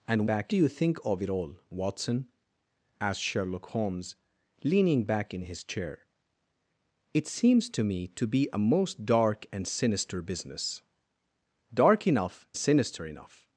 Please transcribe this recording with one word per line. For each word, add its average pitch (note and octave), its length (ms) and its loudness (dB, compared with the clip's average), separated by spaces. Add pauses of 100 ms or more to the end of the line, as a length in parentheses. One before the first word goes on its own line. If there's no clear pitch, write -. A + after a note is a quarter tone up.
"And G#2+ 200 2
back G#2+ 300 -2
do G#3 80 0
you D#3+ 120 4
think E3 360 0
of G2 180 0
it F#2+ 60 -4
all, F#2 280 -4 (140)
Watson?" G2 560 -4 (760)
asked G2+ 200 -4
Sherlock F#2 500 -4
Holmes, F#2+ 440 -4 (480)
leaning D#3+ 420 2
back G#2+ 300 -2
in F#2 80 -8
his F2 200 -12
chair. E2 440 -8 (1040)
"It D3+ 140 0
seems A#3+ 440 4
to - 120 0
me F#2 260 -2
to - 180 -4
be C3+ 260 2
a G#2 60 -2
most B2+ 460 2
dark A2+ 480 2
and F#2+ 140 -6
sinister G2 540 -2
business." E2 600 -8 (920)
"Dark E3+ 340 6
enough A2 400 0 (100)
sinister C#3+ 480 2
enough." - 420 -16 (100)